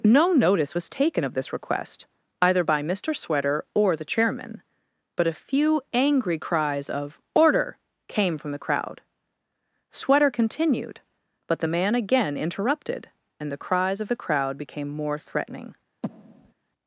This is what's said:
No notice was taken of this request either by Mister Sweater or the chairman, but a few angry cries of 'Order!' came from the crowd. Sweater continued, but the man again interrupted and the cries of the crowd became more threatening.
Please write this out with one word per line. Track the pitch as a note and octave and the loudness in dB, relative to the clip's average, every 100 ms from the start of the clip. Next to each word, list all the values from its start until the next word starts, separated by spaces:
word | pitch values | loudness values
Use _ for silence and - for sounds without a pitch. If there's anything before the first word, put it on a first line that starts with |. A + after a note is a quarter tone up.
No | G#3 B3+ F4+ | 6 6 6
notice | E4+ F3 G3 D3 | 4 4 2 0
was | F3 - | -4 -8
taken | - D4+ F#3+ | -2 0 0
of | C#3 | -2
this | D3 - | -4 -6
request | B2+ - - - - - _ _ _ | -8 -4 -4 -4 -12 -14 _ _ _
either | F3+ F3+ | 2 2
by | E3 D3+ | 2 0
Mister | D3+ G3 - | 0 -4 -4
Sweater | D4+ - D3 C#3+ D3 - | -6 -2 -2 0 -2 -2
or | - G#3 D#3+ | 0 0 0
the | |
chairman, | D#3+ - A3+ C#3+ - - _ _ _ _ _ - | -2 0 0 -2 -10 -16 _ _ _ _ _ 0
but | E3 | 0
a | |
few | D#3+ _ C#4 D4+ D#4 - | -2 _ 2 2 2 0
angry | A#3+ C#4+ C#4+ F#3+ D#3+ | 0 2 2 0 -4
cries | - E3 D3+ C#3+ C#3+ | 0 0 0 -2 -4
of | C#3+ D3 - _ | -6 -6 -12 _
'Order!' | D4 D#4+ G3+ - - _ _ - | 4 6 4 -2 -8 _ _ -6
came | - G3 D3+ | 0 0 0
from | D3+ | -4
the | C#3+ | -6
crowd. | - C#3+ - - _ _ _ _ _ _ _ _ _ | -2 -2 -2 -12 _ _ _ _ _ _ _ _ _
Sweater | - - C#4 C#4+ | -8 2 4 4
continued, | - A3+ - E4 F#3 - - _ _ _ _ _ | 2 -2 0 0 0 -4 -12 _ _ _ _ _
but | E3 | -2
the | |
man | D#3+ E3+ F#3+ | 0 0 0
again | B3 G3 B3+ E3 C#3+ | 0 2 0 2 -2
interrupted | D#3+ - G#3+ D4+ - - - _ _ _ | -4 -2 -2 -2 -4 -8 -10 _ _ _
and | D3+ | -8
the | D3 | -8
cries | - F3+ F#3 G3 | -2 0 0 -2
of | G#3 | -4
the | A#3+ | -6
crowd | - D3 C3+ C#3 | -2 0 0 -4
became | D3 - C#3+ | -10 -8 -8
more | D3 D3+ D3 | -4 -4 -4
threatening. | - - - C#3+ - - _ _ - - - - _ _ _ _ | -4 -6 -6 -10 -14 -18 _ _ -10 -10 -20 -20 _ _ _ _